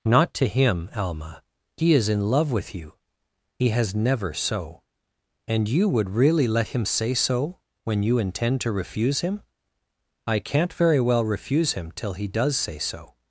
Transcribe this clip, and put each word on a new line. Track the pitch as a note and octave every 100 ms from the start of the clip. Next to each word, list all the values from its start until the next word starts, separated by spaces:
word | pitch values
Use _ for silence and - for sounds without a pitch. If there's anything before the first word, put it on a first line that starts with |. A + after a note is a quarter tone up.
"Not | A2 B2 E3
to | - A#2+
him, | A#2+ C3 F2 E2+
Alma! | A2+ F#2 D#2+ D#2 - _ _ _ -
He | E3
is | D3 G#2+
in | G#2 G2+
love | C3 D#3
with | A2+ -
you!" | F2 D#2 _ _ _ _ _ _ _
"He | B2
has | A2+ A2
never | G#2+ A#2 C3 F#2
so." | - - G#2+ D#2+ D#2 _ _ _ _ _ _ -
"And | A2+ G#2+
you | C#3 G#3
would | B2 F#2+
really | G2+ C#3 E3 A#2+
let | A2+ A2+
him | B2
say | G#2+ - A2+
so, | B2+ - B2 D3+ - _ _
when | - G#2
you | G#2 B2
intend | G2 - A#2 B2+
to | A#2
refuse | G2+ F2 G#2+ A#2 C#3+
him?" | F3 G#3 _ _ _ _ _ _ _ _
"I | - G#2+
can't | - C#3+ F3+
very | - E3+ D3
well | B2 A#2+
refuse | A2 G2+ - C#3+ E3
him | - E2+
till | - G#2+
he | F#2 G2+
does | G#2+ C#3 C#3
say | - D#2
so." | - D2 - _ _